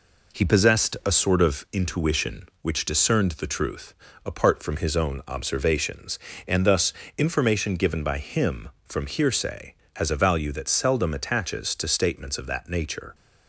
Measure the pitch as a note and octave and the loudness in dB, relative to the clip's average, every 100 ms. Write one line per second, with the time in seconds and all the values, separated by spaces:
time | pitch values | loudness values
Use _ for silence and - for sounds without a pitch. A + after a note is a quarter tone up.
0 | _ _ _ - F#2+ G2+ A2 A2 - - | _ _ _ -2 4 6 6 4 0 -4
1 | - - G2+ F2+ E2 C#2+ - G2 F2 F2+ | 0 0 4 4 4 2 -6 -2 -2 0
2 | D#2 D2 A1 G#1+ - _ D#2+ - - D#2 | 0 0 -4 -8 -16 _ -4 -4 -2 0
3 | - A2 F#2+ - - - C#2 - - _ | 2 4 2 0 -6 -2 -4 -4 -16 _
4 | - - - - G#2 - - D2+ E2 E2 | -20 -12 -10 4 4 4 -4 -2 0 2
5 | D2+ C2+ - C2+ - C2+ D#2+ D2+ - - | 0 -4 -6 -8 -4 0 2 2 -2 -8
6 | - - - - - F#2 F#2+ F#2+ - - | -12 -12 -12 -16 -2 2 4 4 2 -4
7 | - - D#3 D#3 B2 G#2 G#2+ F2+ F2+ D#2+ | -14 -2 0 2 2 2 0 0 0 0
8 | D2 C#2+ - D#3+ A2 A#1+ G#1+ _ _ D#2 | -2 -4 -4 -2 0 -2 -12 _ _ -6
9 | C#2 - D3 - - - - _ _ - | -4 0 0 0 -4 -8 -16 _ _ -4
10 | D#2+ D2 F#2+ E2+ D2+ C2+ C2+ - C3 C3 | -2 4 4 4 0 -4 -2 0 0 2
11 | E2+ C#2+ - A#2+ F#2+ - - - D#2 - | 0 -2 -2 -4 -2 -6 -6 -6 -2 0
12 | F2 - D2 - C2 B1+ - F2 D2+ - | 0 -2 -8 -8 -6 -8 -4 -4 -4 -8
13 | - - _ _ | -12 -20 _ _